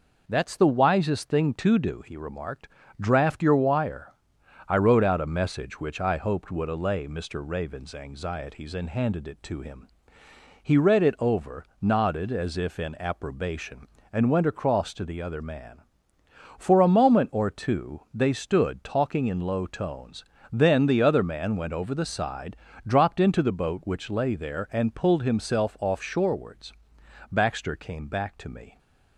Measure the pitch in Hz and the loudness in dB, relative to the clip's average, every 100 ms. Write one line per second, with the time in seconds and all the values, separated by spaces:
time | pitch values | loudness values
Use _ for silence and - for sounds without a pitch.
0 | _ _ - 120 - - 170 123 139 190 | _ _ -4 -4 -4 2 2 6 4 4
1 | 151 143 - 147 160 - 190 226 110 64 | 2 -2 0 2 2 2 2 2 0 -6
2 | - 80 76 71 78 135 - _ - - | -12 -12 -10 -10 -10 -12 -18 _ -20 -8
3 | 104 131 156 - 156 147 135 143 143 65 | 4 4 4 2 4 4 4 0 -2 -8
4 | - _ _ _ _ - - 98 104 120 | -16 _ _ _ _ -20 0 4 6 6
5 | 101 90 78 85 90 - 65 - 78 - | 6 2 0 -2 -2 -4 -12 -8 -8 -4
6 | 92 80 107 98 - 85 80 82 92 98 | -2 -2 -2 -2 -4 -6 -4 -4 -2 -4
7 | 71 78 - 76 73 87 80 67 71 73 | -6 -10 -8 -10 -6 -6 -6 -10 -14 -16
8 | 69 69 87 85 69 - 76 90 85 98 | -14 -10 -8 -8 -10 -12 -10 -8 -6 -2
9 | 120 87 69 71 - 71 73 67 - _ | -2 -2 -8 -14 -10 -10 -10 -16 -20 _
10 | _ _ - - - _ - 147 170 214 | _ _ -20 -20 -20 _ 2 4 6 4
11 | 160 - 120 104 69 65 - _ 98 107 | 4 2 0 0 -4 -16 -18 _ 0 2
12 | 104 78 101 113 87 82 90 - 80 78 | 0 -2 -6 -4 -4 -4 -6 -4 -8 -6
13 | 87 - 73 67 90 80 - - - _ | -6 -6 -8 -6 -6 -6 -10 -16 -20 _
14 | _ 107 117 160 160 - 139 113 90 - | _ 0 2 2 0 0 0 0 -2 -8
15 | 87 85 87 80 80 78 60 60 _ _ | -8 -6 -8 -8 -10 -12 -16 -20 _ _
16 | _ _ _ _ - - - 185 180 196 | _ _ _ _ -20 -10 4 6 8 8
17 | 262 226 - 107 104 - - 92 62 76 | 8 6 4 0 -2 -2 -2 -2 -4 -14
18 | _ 113 135 131 - 190 85 67 - 139 | _ 0 0 0 0 2 2 -2 -4 -2
19 | 143 151 123 90 87 95 90 - 90 67 | 0 0 0 -2 -2 -2 -4 -6 -8 -8
20 | 62 - _ _ - 117 156 135 139 123 | -16 -20 _ _ -8 2 4 6 4 4
21 | 127 151 90 76 95 101 82 85 92 139 | 4 4 0 -4 -4 -4 -4 -4 -6 -6
22 | 160 - 73 69 85 - - - 107 131 | -6 -6 -8 -8 -12 -16 -20 -16 2 4
23 | 165 - 190 180 131 90 85 92 - 92 | 4 4 2 4 0 0 -2 -2 -4 -6
24 | - 104 131 92 76 73 104 113 117 - | -4 -4 -2 -4 -6 -8 -4 -2 -2 0
25 | 180 175 127 113 - 117 107 - 98 95 | 0 2 2 -2 0 -2 -2 -2 -4 -4
26 | - 170 190 127 60 - - _ _ _ | -4 -2 -2 -2 -8 -20 -20 _ _ _
27 | - - - 101 110 - - 78 - 80 | -20 -20 -6 0 0 0 -8 -8 -10 -12
28 | 76 98 101 - - 60 - _ _ _ | -6 -6 -6 -10 -14 -14 -18 _ _ _
29 | _ | _